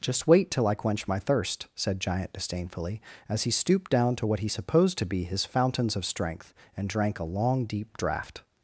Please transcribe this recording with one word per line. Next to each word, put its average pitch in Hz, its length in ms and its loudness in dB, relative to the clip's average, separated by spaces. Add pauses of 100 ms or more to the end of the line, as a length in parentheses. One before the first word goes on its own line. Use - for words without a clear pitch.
"Just - 260 -2
wait 180 220 8
till 120 180 2
I 104 80 4
quench 107 320 -2
my 98 120 0
thirst," - 560 0
said 95 240 -2
giant 92 340 -4
disdainfully, 90 680 -6 (280)
as 107 140 -2
he 120 80 0
stooped - 400 2
down 123 260 4
to - 80 -4
what 107 140 0
he 104 80 -2
supposed 175 540 2
to 104 60 0
be 92 180 -2
his 92 200 -4
fountains 127 520 0
of 95 100 -4
strength, - 480 -6 (220)
and 101 120 -4
drank 107 320 0
a 87 40 -2
long, 113 420 0
deep 104 320 -6
draught. - 440 -4 (220)